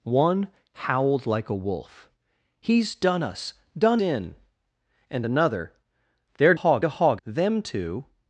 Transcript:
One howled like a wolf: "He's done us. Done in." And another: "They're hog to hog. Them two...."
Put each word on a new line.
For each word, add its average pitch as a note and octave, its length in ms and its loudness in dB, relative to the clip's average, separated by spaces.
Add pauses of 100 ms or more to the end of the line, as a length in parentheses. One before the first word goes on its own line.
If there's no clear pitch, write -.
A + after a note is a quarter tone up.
One E3+ 460 2 (240)
howled C3+ 520 -2
like A2 240 -2
a G#2 60 -2
wolf: F#2+ 540 -8 (500)
"He's A3+ 360 0
done F3+ 280 0
us. - 300 -10 (240)
Done A3+ 240 2
in." A#2 360 -2 (760)
And A#2+ 160 -4
another: A#2 500 -2 (640)
"They're D#3+ 160 6
hog D#3+ 320 2
to D#3+ 80 0
hog. C3+ 360 0
Them F#3+ 360 -2
two...." G2+ 440 -6 (240)